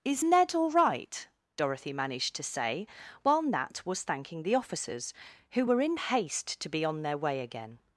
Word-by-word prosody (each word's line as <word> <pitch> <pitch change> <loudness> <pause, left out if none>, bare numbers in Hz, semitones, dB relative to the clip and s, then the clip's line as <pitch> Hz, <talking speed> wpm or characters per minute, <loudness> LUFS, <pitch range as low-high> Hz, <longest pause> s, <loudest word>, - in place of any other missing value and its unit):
"Is 280 +2 0
Ned 360 +2 +6
all 325 -1 +3
right?" 340 +1 +3 0.3
Dorothy 140 -1 -2
managed 135 -2 -2
to 150 - -9
say, 140 - -2 0.4
while 300 +3 +5
Nat 260 -7 -2
was 185 +1 -3
thanking 160 +4 -5
the 205 +8 +2
officers 175 - -3 0.4
who 255 +1 +2
were 245 +1 +4
in 330 +3 +1
haste 255 - -1
to - - -6
be 160 0 -1
on 155 -1 -1
their 145 -1 -2
way 145 -3 -1
again. 115 -1 -10
170 Hz, 180 wpm, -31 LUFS, -, 0.4 s, Ned